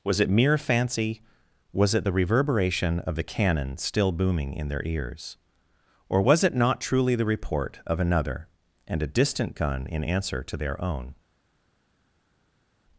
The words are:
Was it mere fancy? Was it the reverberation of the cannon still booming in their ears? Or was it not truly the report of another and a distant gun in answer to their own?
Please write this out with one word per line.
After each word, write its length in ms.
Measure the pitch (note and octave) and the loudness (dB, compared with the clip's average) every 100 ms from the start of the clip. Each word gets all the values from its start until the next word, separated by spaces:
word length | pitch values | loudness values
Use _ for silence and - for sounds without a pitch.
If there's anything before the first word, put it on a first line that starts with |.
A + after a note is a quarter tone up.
Was 160 | G2 F#2+ | 0 0
it 100 | E2 | 4
mere 280 | G2+ C3+ D3+ | 4 4 2
fancy? 640 | - A#2+ B2 - A2 A2 _ _ _ _ _ | 2 0 0 -2 -4 -6 _ _ _ _ _
Was 200 | F#2+ G2+ | 2 4
it 100 | G#2+ | 4
the 80 | G2+ | 2
reverberation 880 | F#2 F2 A#2 C#3+ A#2 F#2 - F2 E2+ | 2 2 2 2 2 0 0 0 0
of 140 | - | -2
the 80 | D#2 | -4
cannon 540 | D#2 - G2 D#2+ C2+ C2 | -4 0 2 2 -2 -6
still 340 | - - G2 | -4 0 0
booming 420 | E2+ F#2+ F2 C#2 | 2 0 0 -2
in 140 | C2+ D2+ | -6 -6
their 140 | C#2+ | -4
ears? 540 | F2 D#2+ A#1+ - - - _ _ _ _ _ _ _ | -4 -4 -6 -10 -16 -20 _ _ _ _ _ _ _
Or 120 | F#2+ | 2
was 220 | G2+ E3 | 4 4
it 120 | F#3 | 4
not 260 | B2+ A#2+ - | 2 0 0
truly 360 | - C3 B2+ A#2 | 0 2 2 2
the 100 | A2 | 0
report 540 | A2 - D2+ C2+ - - | -2 -2 -2 -4 -8 -4
of 140 | E2+ | 0
another 480 | F2 E2+ D2 C#2 - _ _ _ - | 2 2 0 -6 -12 _ _ _ -6
and 140 | E2+ | -4
a 60 | D2 | -2
distant 460 | A2+ C#3 - G#2+ | 0 0 0 -6
gun 320 | - D2+ C2+ C2+ | -2 -2 -2 -4
in 160 | D#2 | -4
answer 400 | D2 F2+ - C2 | -2 -2 -2 -8
to 140 | C#2 D2+ | -6 -6
their 260 | C#2+ - | -6 -4
own? 320 | F2+ C#2+ B1+ - _ _ _ _ _ _ _ _ _ _ _ _ _ _ _ _ _ | -4 -6 -8 -16 _ _ _ _ _ _ _ _ _ _ _ _ _ _ _ _ _